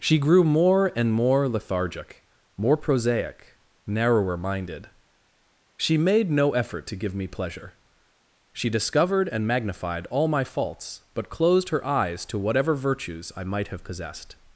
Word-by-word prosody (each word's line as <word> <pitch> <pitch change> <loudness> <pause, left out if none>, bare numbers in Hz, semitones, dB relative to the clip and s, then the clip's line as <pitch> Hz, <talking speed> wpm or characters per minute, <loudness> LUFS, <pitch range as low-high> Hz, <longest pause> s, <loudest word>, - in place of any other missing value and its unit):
She 155 - +4
grew 165 +5 +6
more 180 +5 +4
and 115 -1 +1
more 130 +5 +3
lethargic, 95 -7 -5 0.3
more 120 +9 +3
prosaic, 125 -6 -2 0.3
narrower 105 -3 +2
minded. 95 0 -6 0.9
She 160 - +2
made 190 +4 +3
no 145 -2 +3
effort 125 -1 -3
to 110 - -6
give 100 0 -5
me 95 -1 -5
pleasure. - - -9 0.8
She 120 - -3
discovered 155 - +2
and 110 -2 -3
magnified 95 -7 -3
all 145 +5 +1
my 145 -4 +1
faults, - - -6
but - - -6
closed 180 +3 +3
her 155 - -2
eyes 90 -11 -1
to 90 +4 -5
whatever 130 +10 +1
virtues 135 - -4
I 95 - -7
might 100 +2 -4
have 95 -3 -11
possessed. - - -11
120 Hz, 150 wpm, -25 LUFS, 100-150 Hz, 0.9 s, grew